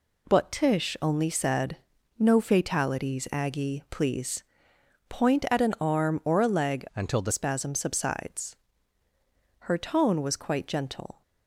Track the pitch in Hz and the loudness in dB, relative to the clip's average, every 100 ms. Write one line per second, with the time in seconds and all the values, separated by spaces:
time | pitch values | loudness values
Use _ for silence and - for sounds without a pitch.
0 | _ _ - 190 - - 294 185 - - | _ _ 4 4 4 0 2 2 0 -2
1 | 156 151 160 - 139 131 131 156 _ _ | 0 0 0 0 0 0 -2 -8 _ _
2 | _ - 220 226 - 190 - 175 135 135 | _ 0 4 4 6 2 4 0 0 -2
3 | 135 131 - 143 143 143 139 139 _ - | -4 -6 -4 -4 -2 -2 -4 -6 _ -2
4 | 147 123 123 - _ _ _ _ _ _ | -2 -2 -6 -10 _ _ _ _ _ _
5 | _ - 240 277 - 240 233 - 156 156 | _ 0 2 2 2 2 2 0 0 2
6 | 156 156 151 170 233 185 143 139 - - | 0 0 2 2 2 2 0 -2 -6 -8
7 | 98 120 98 - 143 135 143 139 147 - | -2 -2 -2 -2 -2 -2 -4 -4 -4 -4
8 | 135 - - - - - _ _ _ _ | -4 -6 -8 -12 -12 -14 _ _ _ _
9 | _ _ _ _ _ _ - 175 - 320 | _ _ _ _ _ _ -2 -2 0 2
10 | 285 165 139 - - 143 - 156 135 - | 4 2 -2 -6 -4 -4 -2 -4 -4 -8
11 | - - _ _ | -14 -18 _ _